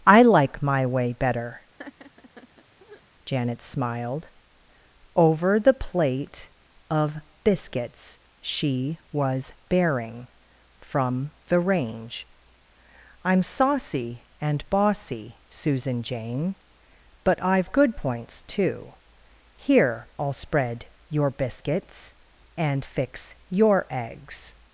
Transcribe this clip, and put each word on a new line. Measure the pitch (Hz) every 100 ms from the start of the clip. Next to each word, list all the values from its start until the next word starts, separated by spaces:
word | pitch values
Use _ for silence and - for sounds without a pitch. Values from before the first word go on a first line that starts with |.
"I | - 214
like | 240 180 135 -
my | 143 135 131
way | 127 123
better;" | 120 127 120 120 - _ _ 277 _ 269 - - - - - _ _ - 403 _ _ -
Janet | 131 120 117
smiled | - - 123 117 120 143 - - _ _ _ _ _ _ -
over | - 165 160 180 214
the | 240
plate | - - 180 147 127 - - - _ _ _ _
of | 156 151 151 - _
biscuits | 214 185 - 127 120 - - - _ _
she | - - 151 131 135 160 _
was | 147 135 131 - - _
bearing | 180 170 131 113 117 123 _ _ _ _ _
from | - 147 127 127 143 _ -
the | 175
range. | 175 185 117 110 113 - - _ _ _ _ _ _ - - -
"I'm | 180 185
saucy | 185 - 262 285 - 139 117 120 _ _
and | 151 147 -
bossy, | 196 208 202 - 117 107 - _
Susan | - 156 135 135 120
Jane, | 117 120 113 127 175 190 _ _ _ _ - _
but | - 175
I've | 180 190 180
good | 277 285 -
points, | 139 120 117 -
too. | - - 175 110 - - _ - - - _ -
Here, | - 269 135 113 - -
I'll | 143
spread | 135 - 151 123 117 - - _
your | 151 143
biscuits | - 127 - - 170 - - - - _ _ - -
and | 156 139
fix | - - 127 - - - -
your | 180 220 196 -
eggs. | 131 117 - 143 - - - -